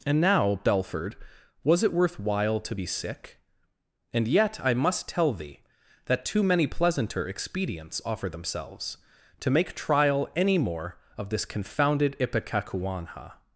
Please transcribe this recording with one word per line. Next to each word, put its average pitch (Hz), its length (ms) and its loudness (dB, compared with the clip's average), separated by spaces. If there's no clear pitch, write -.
And 147 140 4
now, 160 360 4
Belford, 98 600 0
was 175 200 4
it 226 100 2
worth 170 260 2
while 104 420 0
to - 140 -8
be 95 140 -4
sick? - 540 -10
And 117 160 0
yet 202 320 2
I 127 140 2
must 156 340 0
tell 160 240 0
thee, 76 280 -10
that - 200 0
too 208 180 0
many 175 240 4
pleasanter 127 640 0
expedients 95 760 -6
offer 104 240 -2
themselves, 82 680 -8
to 131 100 0
make 160 220 2
trial 143 600 2
any 190 220 4
more 87 420 -2
of 101 140 -6
this 104 140 -2
confounded 143 760 0
ipecacuanha. 95 1120 -4